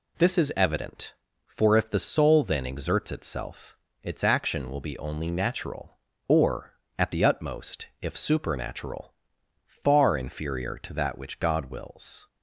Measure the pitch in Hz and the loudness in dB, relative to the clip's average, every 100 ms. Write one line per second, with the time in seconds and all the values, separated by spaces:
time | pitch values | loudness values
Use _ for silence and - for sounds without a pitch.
0 | _ _ 180 180 139 - 92 76 50 - | _ _ 4 4 2 2 2 0 -6 -10
1 | - _ _ _ _ - 110 107 - 98 | -12 _ _ _ _ 2 6 6 4 0
2 | - - 151 156 107 73 64 67 73 101 | 2 4 6 4 4 -2 -2 -4 0 0
3 | - - - - 50 - - _ _ _ | 0 -4 -4 -4 -8 -12 -20 _ _ _
4 | - 80 104 131 - 76 64 69 73 69 | -6 0 2 2 -2 -4 -4 -6 -6 -6
5 | 76 76 82 85 104 - 69 - - _ | -6 -4 -2 -2 -2 -4 -8 -10 -14 _
6 | _ _ - 160 92 58 - _ _ - | _ _ 2 4 4 0 -10 _ _ -4
7 | 90 80 110 - 76 58 - - - _ | -2 2 2 2 -6 -6 -6 -6 -8 _
8 | 82 - - 156 - 67 58 - 67 55 | -4 -2 2 2 0 -4 -4 -6 -8 -10
9 | - _ _ _ _ _ _ - 143 147 | -12 _ _ _ _ _ _ -2 2 4
10 | 127 73 65 - 73 65 60 53 - 76 | 4 2 -4 -6 -4 -4 -6 -8 -8 -4
11 | 71 - 65 - 82 80 65 60 - - | -4 -4 -10 -2 0 0 -4 -10 -10 -6
12 | - - - _ | -4 -4 -10 _